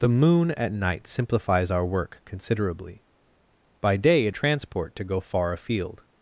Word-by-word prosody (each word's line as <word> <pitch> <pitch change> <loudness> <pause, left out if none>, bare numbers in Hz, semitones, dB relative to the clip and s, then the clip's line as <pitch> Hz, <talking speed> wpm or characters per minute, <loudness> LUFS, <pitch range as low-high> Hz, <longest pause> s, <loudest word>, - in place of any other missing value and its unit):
The 120 0 +4
moon 170 +3 +6
at 120 -3 -2
night 90 -5 -2
simplifies 105 -7 0
our 90 -1 0
work 90 -1 -4
considerably. 95 -2 -5 0.8
By 100 -1 +3
day 155 +5 +5
it 105 -3 -2
transport 145 +7 -2
to 105 - -7
go 95 -1 -3
far 90 -2 -2
afield. 95 +2 -5
100 Hz, 155 wpm, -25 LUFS, 90-120 Hz, 0.8 s, moon